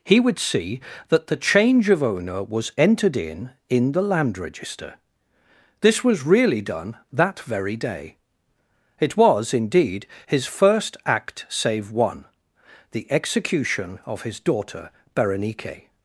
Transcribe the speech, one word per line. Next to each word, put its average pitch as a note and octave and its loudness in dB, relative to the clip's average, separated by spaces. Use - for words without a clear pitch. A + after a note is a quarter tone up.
He G#3 6
would A#3+ 0
see G2+ -4
that - 2
the D#3 -2
change A3 4
of F3 4
owner F2+ -2
was A2 -4
entered F#3+ 4
in E2+ -6
in B2+ 2
the F3 -2
land D#3 -2
register. - -12
This A3 4
was F#3+ 2
really F3 4
done G2 -8
that E3+ 0
very G2+ -4
day. F#2 -8
It D3 0
was, C#3+ 4
indeed, A2 0
his C3+ -2
first - 2
act - -2
save G#2+ -4
one A2 0
the - -8
execution C3+ -2
of A2 -8
his G#2+ -10
daughter G#2 -4
Berenike. G2+ -4